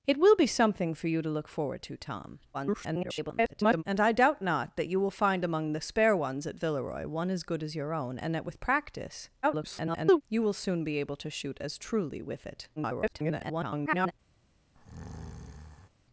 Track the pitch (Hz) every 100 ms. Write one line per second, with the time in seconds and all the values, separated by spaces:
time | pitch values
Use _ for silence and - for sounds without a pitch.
0 | - 277 381 415 269 - 214 - 170 156
1 | 165 165 160 151 156 - 143 123 - 131
2 | - 104 - 143 _ 139 139 208 - 160
3 | 185 - 151 - 233 - 208 165 170 196
4 | 214 226 262 - 190 147 120 - 151 185
5 | 196 - 202 185 175 160 156 151 - -
6 | 220 190 135 135 151 - 165 147 - 65
7 | - 156 180 185 - 165 156 156 143 160
8 | 127 127 160 165 - - - 277 285 -
9 | - - - _ 285 262 - - 165 -
10 | 160 339 _ 220 214 202 - 175 156 151
11 | 139 143 156 - 143 135 143 - - 220
12 | 151 - - - - - - 156 123 123
13 | - - 156 151 - 160 143 147 147 180
14 | 185 - _ _ _ _ _ _ - 80
15 | 82 80 80 80 - - - - - _
16 | _